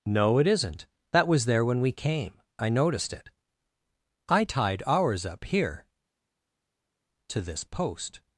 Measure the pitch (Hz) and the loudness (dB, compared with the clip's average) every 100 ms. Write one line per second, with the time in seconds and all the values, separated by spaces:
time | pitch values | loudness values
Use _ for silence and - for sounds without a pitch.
0 | - 104 104 123 156 214 87 80 - _ | 0 2 4 4 4 2 -2 -8 -16 _
1 | _ 165 170 156 117 117 117 123 131 - | _ 2 4 2 4 2 2 2 -2 -2
2 | 143 156 98 - _ - 113 117 165 123 | -4 -4 -8 -12 _ -4 0 2 0 -2
3 | - - - _ _ _ _ _ _ _ | -6 -10 -14 _ _ _ _ _ _ _
4 | _ _ - 185 226 - 104 98 - 160 | _ _ 0 2 2 0 0 0 0 2
5 | 160 95 90 82 - 196 117 - _ _ | 2 -2 -6 -10 -4 -2 -2 -6 _ _
6 | _ _ _ _ _ _ _ _ _ _ | _ _ _ _ _ _ _ _ _ _
7 | _ _ _ 120 85 80 - - 165 85 | _ _ _ -6 -6 -10 -10 -6 -6 -6
8 | - - _ | -14 -16 _